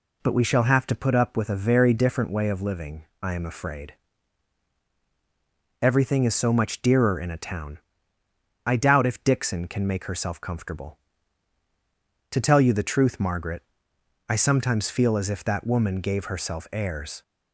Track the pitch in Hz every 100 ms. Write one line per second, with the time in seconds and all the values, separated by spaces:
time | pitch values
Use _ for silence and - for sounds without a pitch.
0 | _ _ 135 117 117 131 117 135 - 117
1 | 135 123 120 - 104 98 104 120 123 117
2 | 127 - 117 104 107 95 101 90 76 76
3 | - _ 95 87 82 - 82 73 76 _
4 | _ _ _ _ _ _ _ _ _ _
5 | _ _ _ _ _ _ _ _ 123 131
6 | 131 139 123 - 120 117 110 - 123 131
7 | 113 85 87 82 - 87 76 73 _ _
8 | _ _ _ _ _ _ - 123 139 143
9 | 127 - - - - 87 87 - 98 95
10 | - 87 90 82 - 85 - 80 73 -
11 | _ _ _ _ _ _ _ _ _ _
12 | _ _ _ 127 131 147 127 104 - -
13 | 131 - 95 87 82 85 _ _ _ _
14 | _ _ - 110 - 139 127 110 - -
15 | 123 107 98 101 - 101 117 120 107 95
16 | 95 98 - 87 - 80 - 107 98 76
17 | 73 - _ _ _